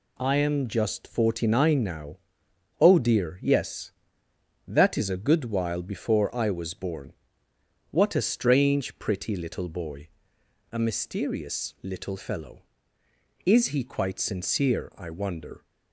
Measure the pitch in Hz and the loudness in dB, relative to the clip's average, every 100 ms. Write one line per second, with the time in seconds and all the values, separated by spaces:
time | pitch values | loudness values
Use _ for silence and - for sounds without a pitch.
0 | _ _ 131 143 147 147 123 113 107 - | _ _ 0 2 2 0 0 0 0 -2
1 | - - 113 - 113 117 160 143 101 80 | -6 2 2 2 2 4 4 2 0 -4
2 | 73 78 _ _ _ _ _ _ 170 180 | -8 -14 _ _ _ _ _ _ 6 8
3 | 117 110 85 92 127 123 - - - _ | 6 2 2 -4 2 2 0 -12 -16 _
4 | _ _ _ _ _ _ - 113 196 - | _ _ _ _ _ _ -2 2 2 2
5 | 98 92 117 160 123 101 87 87 90 92 | -2 -2 0 0 0 -2 -2 -4 -6 -8
6 | - 107 101 123 110 87 82 - 92 80 | 0 2 2 0 -2 -2 -6 -6 -6 -6
7 | 67 - _ _ _ _ _ _ _ 151 | -10 -18 _ _ _ _ _ _ _ 0
8 | 208 139 - - 120 131 143 143 - - | 2 0 -4 0 4 4 4 0 -4 -6
9 | - 101 - 95 85 - 90 85 80 71 | -2 -2 -2 -4 -4 -6 -6 -4 -6 -8
10 | 73 _ _ _ _ _ _ 113 113 - | -14 _ _ _ _ _ _ -2 -2 -2
11 | - 190 277 113 71 - - _ 98 92 | -6 -4 -2 -4 -6 -8 -8 _ -8 -6
12 | - 95 - 90 69 57 _ _ _ _ | -6 -6 -4 -6 -6 -16 _ _ _ _
13 | _ _ _ _ - 240 233 139 - - | _ _ _ _ 4 4 4 -4 -4 -2
14 | 95 - - 92 - - 139 95 65 - | -2 -2 -4 -4 -4 0 2 0 -2 -12
15 | 87 82 101 85 71 71 _ _ _ | -10 -6 -4 -4 -8 -14 _ _ _